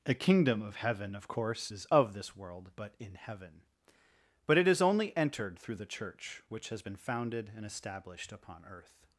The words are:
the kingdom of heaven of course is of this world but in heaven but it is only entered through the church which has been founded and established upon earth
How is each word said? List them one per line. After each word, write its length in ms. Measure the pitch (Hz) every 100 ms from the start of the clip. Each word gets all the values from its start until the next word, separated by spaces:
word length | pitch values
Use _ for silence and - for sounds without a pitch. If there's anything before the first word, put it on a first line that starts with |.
the 100 | -
kingdom 480 | 127 - 190 139 107
of 140 | 104 -
heaven 360 | 117 101 101
of 120 | 101 -
course 440 | - 113 113 -
is 160 | 101 -
of 220 | 156 117
this 240 | 98 - 98
world 340 | 92 87 92 -
but 160 | 104 _
in 160 | 107
heaven 480 | 92 - 104 90 80 _ _ _ _ _ _ _ _
but 140 | - 156
it 80 | 180
is 160 | 185
only 340 | 185 208 214 165
entered 420 | 151 - 101 87
through 180 | - 104
the 100 | 101
church 560 | - 101 - - - _
which 200 | 110 -
has 140 | 110
been 160 | 110 101
founded 560 | - 120 120 117 104
and 100 | 107
established 680 | 104 - 107 95 92 87 -
upon 320 | 101 - 82
earth 420 | 87 92 - _ _